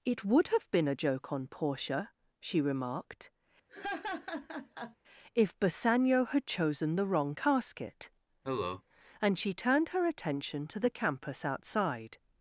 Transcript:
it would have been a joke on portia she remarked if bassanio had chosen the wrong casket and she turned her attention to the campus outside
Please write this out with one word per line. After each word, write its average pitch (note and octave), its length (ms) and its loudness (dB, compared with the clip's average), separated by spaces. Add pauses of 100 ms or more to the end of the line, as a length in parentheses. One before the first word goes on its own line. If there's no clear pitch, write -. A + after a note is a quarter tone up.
it A#3+ 220 -2
would B3 220 6
have - 240 2
been D#3+ 160 4
a C#3 80 2
joke C3+ 360 0
on C3+ 140 -2
portia C#3+ 640 -4 (280)
she - 200 0
remarked C3+ 720 -2 (2000)
if A3 240 4
bassanio B3 640 4
had C4+ 200 0
chosen D#3 520 0
the G3+ 100 0
wrong D3 300 0
casket - 720 -2 (1120)
and G3 180 2
she G3 140 -2
turned C#4+ 380 2
her F4+ 140 0
attention D3 640 -4
to G3 140 -8
the A#3+ 100 2
campus C#3+ 540 -4
outside C#3 760 -2 (220)